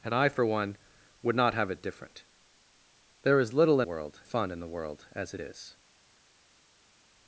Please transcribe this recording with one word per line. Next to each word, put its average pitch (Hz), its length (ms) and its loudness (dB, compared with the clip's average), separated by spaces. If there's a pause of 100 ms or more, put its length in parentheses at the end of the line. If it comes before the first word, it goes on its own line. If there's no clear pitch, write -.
And 113 120 -2
I, 139 140 4
for 127 160 2
one, 104 320 -2 (440)
would 120 140 0
not 120 180 4
have 107 160 0
it 92 140 -6
different. - 400 -10 (1000)
There 139 160 6
is 117 140 0
little 151 300 4
world 80 400 -6
fun 104 280 -4
in 85 100 -8
the 85 80 -10
world 80 460 -10
as 98 200 -10
it 90 80 -10
is. - 360 -14 (1500)